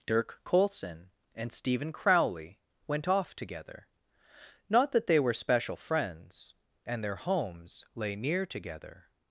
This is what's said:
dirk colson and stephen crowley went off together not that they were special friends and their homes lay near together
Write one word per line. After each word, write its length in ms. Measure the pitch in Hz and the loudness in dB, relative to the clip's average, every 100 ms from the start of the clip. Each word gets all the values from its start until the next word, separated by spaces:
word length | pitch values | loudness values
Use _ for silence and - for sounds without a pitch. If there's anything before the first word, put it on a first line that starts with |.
dirk 360 | - 113 120 - | 2 2 2 -12
colson 680 | - 180 202 - 92 82 92 _ _ | 2 4 4 0 -8 -12 -18 _ _
and 160 | 110 117 | -8 -6
stephen 400 | - 131 123 151 | -2 0 0 -2
crowley 680 | 156 208 180 135 85 80 - _ _ - | -2 4 4 4 -2 -10 -16 _ _ -4
went 200 | 147 160 | -4 0
off 280 | 196 185 | 0 0
together 520 | - 92 85 - - _ _ _ _ _ - - _ _ | -8 -8 -8 -10 -16 _ _ _ _ _ -20 -20 _ _
not 220 | 220 285 | 4 6
that 160 | 226 226 | 2 6
they 120 | 160 | 4
were 140 | 127 | 4
special 420 | 113 - 123 - | 0 2 2 2
friends 800 | 87 - 160 104 82 92 - - _ _ _ | -8 -2 -2 0 -6 -16 -14 -14 _ _ _
and 180 | - 117 | -8 -4
their 120 | 104 | -4
homes 680 | 98 170 190 104 85 85 - - | -4 0 0 0 -8 -8 -10 -8
lay 200 | - 107 | -4 -4
near 300 | 101 127 180 | -2 -2 -2
together 680 | 190 - 87 80 80 82 _ _ _ | -4 -6 -8 -10 -10 -16 _ _ _